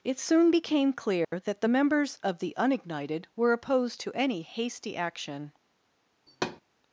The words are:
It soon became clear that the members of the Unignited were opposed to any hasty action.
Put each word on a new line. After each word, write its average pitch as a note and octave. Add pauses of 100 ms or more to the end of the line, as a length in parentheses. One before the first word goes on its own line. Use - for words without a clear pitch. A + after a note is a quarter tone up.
It B3+
soon E4
became D4+
clear F3+
that G#3
the A3+
members C#4+
of F#3
the -
Unignited E3
were A#3
opposed B3
to -
any A#3
hasty A#3
action. D3 (1400)